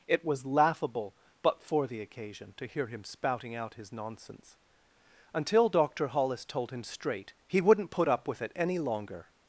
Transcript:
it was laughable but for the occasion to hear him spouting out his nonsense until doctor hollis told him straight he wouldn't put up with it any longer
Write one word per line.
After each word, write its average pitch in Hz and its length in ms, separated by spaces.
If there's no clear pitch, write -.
it 170 180
was 139 200
laughable 135 680
but - 220
for 147 240
the 113 140
occasion 101 560
to 127 100
hear 131 200
him 110 160
spouting 123 520
out 113 200
his 107 160
nonsense 110 640
until 214 360
doctor 156 380
hollis 131 380
told 123 260
him 120 120
straight 104 500
he 185 140
wouldn't 196 300
put 165 180
up 127 200
with 123 140
it 110 120
any 175 240
longer 107 520